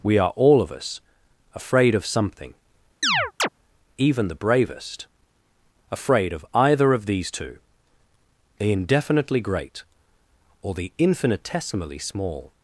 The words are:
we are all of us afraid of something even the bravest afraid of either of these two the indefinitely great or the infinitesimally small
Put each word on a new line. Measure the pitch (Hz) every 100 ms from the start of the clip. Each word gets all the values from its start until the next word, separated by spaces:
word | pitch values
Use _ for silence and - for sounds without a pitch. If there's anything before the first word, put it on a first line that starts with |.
we | 104 104
are | 92
all | - 135 143
of | 82
us | 65 - - _ _ _ _ _
afraid | - - 127 127
of | 107 -
something | 117 101 - 65 - _ _ _ _ 1077 1077 508 _ - _ _ _ _ -
even | 139 123 98
the | 78
bravest | 104 127 113 67 - - - _ _ _ _ _ _ _ _
afraid | 107 - 123 92
of | 82 -
either | 117 139 147 139
of | 127
these | 104 95 85
two | - 67 62 _ _ _ _ _ _ _ _ _ _
the | 104
indefinitely | 98 87 143 - 151 139 131
great | 101 90 69 - - _ _ _ _ _ _ _
or | 101
the | 90 90 -
infinitesimally | 175 180 127 101 - - - 101 78 73
small | - 101 95 73 64 _